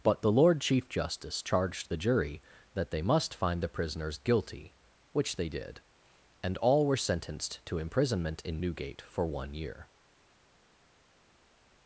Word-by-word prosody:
But - - +4
the 110 - +5
Lord 150 +6 +7
Chief 130 -1 +2
Justice - - -3
charged 90 -1 -1
the 85 - -2
jury 90 -7 +1 0.3
that - - -2
they 80 - -2
must 160 0 +3
find 85 -2 -1
the 85 - -1
prisoners 80 -2 -4
guilty, 115 +1 0 0.4
which - - +1
they 85 - -3
did, - - -9 0.6
and 95 0 -3
all 145 +5 +6
were 135 -1 +3
sentenced 90 -6 -2
to 85 - -4
imprisonment 85 - 0
in 85 -1 -5
Newgate 90 -3 -5
for 85 - -3
one 70 -2 -6
year. 80 -1 -9
90 Hz, 145 wpm, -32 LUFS, 80-120 Hz, 0.6 s, Lord